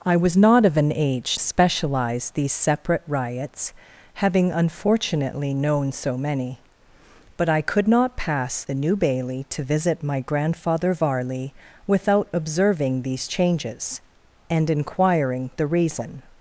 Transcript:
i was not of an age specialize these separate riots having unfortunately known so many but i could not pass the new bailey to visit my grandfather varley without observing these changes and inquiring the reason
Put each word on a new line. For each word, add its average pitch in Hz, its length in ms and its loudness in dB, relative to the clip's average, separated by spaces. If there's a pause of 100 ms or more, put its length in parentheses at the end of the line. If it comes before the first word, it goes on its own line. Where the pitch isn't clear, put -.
i 175 120 2
was 170 200 2
not 220 300 8
of 156 120 4
an 147 140 2
age 135 460 -2
specialize 135 920 0
these 143 220 -2
separate - 540 0
riots 127 680 -4 (420)
having 185 360 2
unfortunately 156 1000 0
known 143 400 0
so 127 240 -4
many 131 420 -4 (800)
but 165 140 0
i 156 100 4
could 196 260 0
not 240 300 2
pass 135 480 -4
the - 140 -6
new 151 200 0
bailey 131 540 -2
to 147 140 -6
visit 151 400 0
my 143 160 -2
grandfather 160 760 -2
varley 131 580 -2 (360)
without 202 440 2
observing 156 680 0
these 131 240 -6
changes - 760 -2 (460)
and 160 220 2
inquiring 147 840 0
the 156 100 -2
reason 143 560 -2 (180)